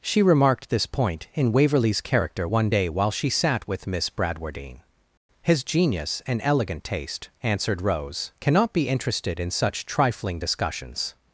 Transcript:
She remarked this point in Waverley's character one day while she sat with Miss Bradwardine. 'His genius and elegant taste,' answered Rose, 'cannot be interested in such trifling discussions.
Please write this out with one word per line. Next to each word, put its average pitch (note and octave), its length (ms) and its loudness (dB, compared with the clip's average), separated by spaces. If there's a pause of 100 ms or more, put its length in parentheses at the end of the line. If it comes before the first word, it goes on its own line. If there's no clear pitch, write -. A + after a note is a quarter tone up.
She - 220 2
remarked C#3 460 6
this - 180 0
point F#2 460 -2
in B2+ 180 2
Waverley's C3 500 4
character F#2+ 460 0
one G#2+ 260 2
day G2 220 2
while F#2+ 200 2
she C3+ 200 -2
sat C3 360 -2
with G2 220 -4
Miss F#2 220 -2
Bradwardine. D#2 720 -6 (640)
'His D#3+ 220 2
genius C3+ 640 0
and A#2+ 180 -2
elegant A2 400 0
taste,' - 460 -8 (120)
answered G#2 380 -2
Rose, D#2 600 -4
'cannot F3+ 320 2
be D3 160 0
interested A#2 520 -2
in F2 100 -2
such - 360 -2
trifling G#2+ 540 0
discussions. D2 760 -6 (180)